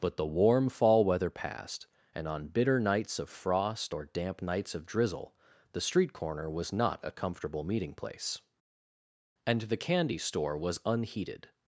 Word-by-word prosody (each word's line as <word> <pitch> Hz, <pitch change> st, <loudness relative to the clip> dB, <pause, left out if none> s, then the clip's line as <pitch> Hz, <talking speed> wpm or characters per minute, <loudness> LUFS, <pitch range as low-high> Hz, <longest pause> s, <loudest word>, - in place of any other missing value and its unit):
But -, -, -1 dB
the -, -, 0 dB
warm 115 Hz, +12 st, +5 dB
fall 110 Hz, -3 st, +7 dB
weather 90 Hz, -1 st, +2 dB
passed, -, -, -8 dB, 0.3 s
and 80 Hz, -, -6 dB
on 75 Hz, -1 st, -5 dB
bitter 130 Hz, -, +4 dB
nights 105 Hz, -1 st, +1 dB
of -, -, -5 dB
frost 100 Hz, +4 st, -1 dB
or 75 Hz, -, -5 dB
damp 85 Hz, +5 st, -5 dB
nights 90 Hz, +1 st, -3 dB
of 80 Hz, -1 st, -8 dB
drizzle, 115 Hz, +6 st, -1 dB, 0.4 s
the -, -, -4 dB
street 180 Hz, 0 st, +3 dB
corner 80 Hz, -1 st, -5 dB
was 85 Hz, +2 st, -4 dB
not -, -, +1 dB
a -, -, -5 dB
comfortable 75 Hz, 0 st, -5 dB
meeting 95 Hz, -6 st, -2 dB
place. -, -, -5 dB, 1.1 s
And 115 Hz, -1 st, +2 dB
the 115 Hz, 0 st, -1 dB
candy 175 Hz, -2 st, +1 dB
store 75 Hz, 0 st, -1 dB
was 85 Hz, +2 st, -3 dB
unheated. 115 Hz, -1 st, -3 dB
95 Hz, 165 wpm, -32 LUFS, 80-115 Hz, 1.1 s, fall